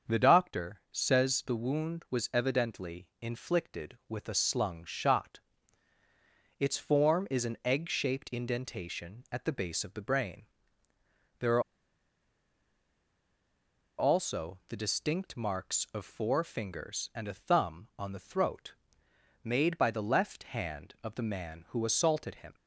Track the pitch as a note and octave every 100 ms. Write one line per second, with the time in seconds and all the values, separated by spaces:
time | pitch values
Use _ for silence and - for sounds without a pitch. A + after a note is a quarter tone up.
0 | - A2+ B2 F3 - F#2+ F2 G#2 _ -
1 | - C3 C3 - - A#2 B2 D3+ D#3+ E3+
2 | - B2 - A#2+ B2+ B2+ A#2 - F2+ F2
3 | - _ A#2 A#2 - F3 - F2 D2+ -
4 | _ G#2+ - G#2 - B2+ G2+ E2+ E2 -
5 | C#3+ B2 - - _ _ _ _ _ _
6 | _ _ _ _ _ _ C#3 - - D3
7 | D3+ E3+ G3 C3 A#2 A#2 B2+ C#3+ E3 -
8 | B2+ C3+ - A#2+ A#2+ B2 B2+ A2 E2+ -
9 | F2 A2+ - B2+ - C3+ F2+ D#2+ F#2 -
10 | G#2 C3+ G#2 - G#2 _ _ _ _ _
11 | _ _ _ _ A#2+ A#2+ - _ _ _
12 | _ _ _ _ _ _ _ _ _ _
13 | _ _ _ _ _ _ _ _ _ -
14 | C3 F3+ - F#2 E2 F#2 _ G#2+ G#2+ -
15 | - E3+ F#3+ B2 A2 F#2+ - - - G#2+
16 | - - A2 C#3+ E3+ - G2 D#2 - -
17 | - - G#2 G2 - E3+ F2+ D#2+ G#2+ -
18 | G2+ G2 - F#3+ D3 D#2 - - _ _
19 | _ _ _ _ A2+ B2 D#3+ E3 A#2+ A2
20 | G#2 C#3 G#3 - - A#2+ E2+ D2 E2 -
21 | A2+ - A2+ F#2+ E2+ E2 - A#2 A2+ -
22 | E3 D#3 - - - -